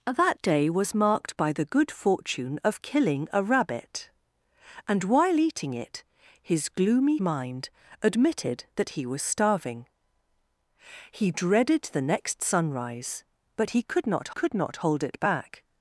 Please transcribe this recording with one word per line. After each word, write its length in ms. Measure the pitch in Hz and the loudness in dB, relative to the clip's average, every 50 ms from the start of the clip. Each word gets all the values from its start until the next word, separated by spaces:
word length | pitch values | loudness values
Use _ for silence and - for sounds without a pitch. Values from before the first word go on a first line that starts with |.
| _ | _
That 360 | - 262 - 349 - - - | -2 2 2 2 2 2 0
day 260 | - 190 156 147 147 | 2 2 4 4 4
was 280 | 156 165 190 202 - - | 4 2 0 0 0 2
marked 420 | 214 208 208 214 - - - - | 4 4 4 4 2 -2 -8 -4
by 160 | - 160 151 151 | -2 -2 0 0
the 160 | - 151 - | -2 -4 2
good 220 | - 277 302 - | 2 2 2 2
fortune 680 | - - - 202 190 - - - - - 123 127 143 - - | -2 0 2 2 2 2 -2 -6 -6 -6 -4 -6 -6 0 0
of 180 | 214 208 - | -2 -2 -2
killing 480 | - - - 294 277 175 143 135 156 - | -12 -2 0 2 2 2 0 -2 -4 -2
a 120 | - 202 196 | -2 -2 0
rabbit, 640 | 208 262 269 214 - 117 117 - _ - - - - _ _ _ _ _ _ _ _ _ _ - - - - - | 2 2 2 2 0 -4 -10 -10 _ -14 -14 -14 -14 _ _ _ _ _ _ _ _ _ _ -20 -20 -20 -12 -4
and 160 | - 202 196 196 | -2 -2 0 2
while 340 | 185 240 277 339 370 349 | 2 4 4 4 4 4
eating 380 | 302 320 320 - - - 139 127 | 2 2 2 0 -4 -6 -6 -6
it 280 | 117 120 _ - - _ _ _ _ _ - - _ | -6 -8 _ -14 -20 _ _ _ _ _ -20 -20 _
his 280 | _ - 175 156 143 - | _ -2 -2 0 0 -4
gloomy, 500 | _ 185 185 202 240 254 269 294 302 302 | _ 0 2 4 4 4 4 2 2 2
mind 520 | 190 170 156 139 127 127 127 127 - - _ _ _ - - _ - | 0 -2 -2 -2 -6 -6 -8 -10 -12 -14 _ _ _ -20 -10 _ 0
admitted 640 | 214 214 226 254 339 311 - - 120 247 - - _ _ | 0 4 4 2 2 2 0 -4 -6 -6 -6 -10 _ _
that 160 | - 202 - | -4 -4 -4
he 160 | - 160 131 | -4 -6 -4
was 160 | 120 131 143 - | -4 -4 -4 -4
starving. 640 | - - - 165 214 208 175 - 127 117 117 123 _ _ _ _ _ _ _ _ _ _ _ _ _ _ _ _ _ _ _ - - - - - - | -4 0 2 4 2 2 0 -2 -6 -8 -8 -14 _ _ _ _ _ _ _ _ _ _ _ _ _ _ _ _ _ _ _ -20 -20 -20 -20 -20 -20
He 200 | - - 220 185 | -6 -2 -2 -2
dreaded 580 | 160 - 180 175 202 226 254 269 320 302 - - | 0 0 0 2 4 4 4 4 2 0 0 -2
the 120 | - 147 | -4 -2
next 420 | 135 139 185 - _ - - _ - | 0 0 0 -2 _ -8 -8 _ -4
sunrise. 840 | - - 175 165 156 139 127 120 120 120 120 123 - - - _ _ _ _ _ _ _ | 0 0 2 0 0 -2 -4 -6 -6 -8 -10 -10 -10 -12 -12 _ _ _ _ _ _ _
But 140 | - 220 - | -4 -4 0
he 120 | - 240 - | 0 -2 -2
could 240 | - - 359 - | 0 -2 -2 0
not 280 | 233 180 - - - | 0 -2 -2 -2 -6
could 260 | - - - 330 - | -6 -4 -4 -2 0
not 300 | 202 156 - - - - | 0 -2 -2 -4 -2 0
hold 200 | 160 151 143 147 | 0 0 0 -2
it 160 | 131 - - | -6 -4 -2
back. 460 | - 208 180 135 - - - - _ _ _ _ | 0 0 0 0 -4 -12 -20 -20 _ _ _ _